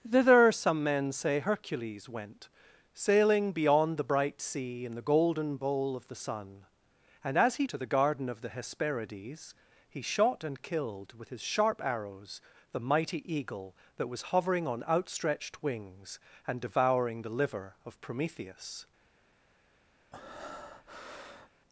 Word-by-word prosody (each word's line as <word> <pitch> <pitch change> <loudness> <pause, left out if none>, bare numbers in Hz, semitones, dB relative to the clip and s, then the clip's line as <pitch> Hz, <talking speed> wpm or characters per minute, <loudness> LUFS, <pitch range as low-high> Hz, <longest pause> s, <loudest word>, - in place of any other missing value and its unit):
Thither 250 -2 +10
some 155 -7 +1
men 140 -2 +1
say 140 +2 0
Hercules 115 - -4
went, 110 -2 -12 0.4
sailing 205 0 +4
beyond 155 -1 +4
the 150 - -1
bright 140 0 0
sea 125 -3 -5
in 120 -2 -8
the 120 - -8
Golden 155 0 +2
Bowl 135 0 -2
of 125 - -12
the 130 - -12
Sun. 100 -2 -9 0.6
And 135 - -2
as 245 0 +5
he 280 - +1
to 270 - -5
the 130 - -6
Garden 135 0 +1
of 120 -2 -8
the 120 - -7
Hesperides, 120 +1 -6 0.3
he - - -10
shot 215 -4 +2
and 140 -3 -7
killed 115 - -6
with 115 0 -16
his 125 -4 -11
sharp 215 - +1
arrows 100 -4 -6 0.3
the - - -4
mighty 155 +6 0
Eagle 100 - -6 0.2
that - - -4
was 120 0 -8
hovering 180 -3 +1
on 120 -1 -4
outstretched 165 -2 -2
wings 100 - -7 0.3
and 125 - -4
devouring 125 -2 +1
the 115 - -9
liver 110 -7 -3
of 120 - -15
Prometheus. 125 - -8
135 Hz, 140 wpm, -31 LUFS, 115-160 Hz, 0.6 s, Thither